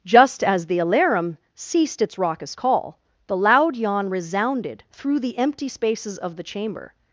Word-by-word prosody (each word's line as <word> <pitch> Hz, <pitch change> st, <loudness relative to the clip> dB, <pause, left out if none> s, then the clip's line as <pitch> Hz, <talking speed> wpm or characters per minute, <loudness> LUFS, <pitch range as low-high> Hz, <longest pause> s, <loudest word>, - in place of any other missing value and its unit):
Just 255 Hz, +7 st, +7 dB
as 190 Hz, -3 st, +2 dB
the 180 Hz, 0 st, -1 dB
alarum 170 Hz, -, +2 dB, 0.2 s
ceased 320 Hz, -8 st, -1 dB
its 215 Hz, -, -1 dB
raucous 165 Hz, -5 st, -3 dB
call, 255 Hz, 0 st, -1 dB, 0.3 s
the 195 Hz, -, -2 dB
loud 255 Hz, -, +5 dB
yawn 200 Hz, -4 st, -1 dB
resounded 190 Hz, -, -3 dB
through 285 Hz, -, -2 dB
the 255 Hz, -3 st, -5 dB
empty 275 Hz, +2 st, -1 dB
spaces 220 Hz, -5 st, -4 dB
of 180 Hz, -1 st, -8 dB
the 175 Hz, -, -11 dB
chamber. 205 Hz, +5 st, -8 dB
210 Hz, 160 wpm, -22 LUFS, 180-255 Hz, 0.3 s, Just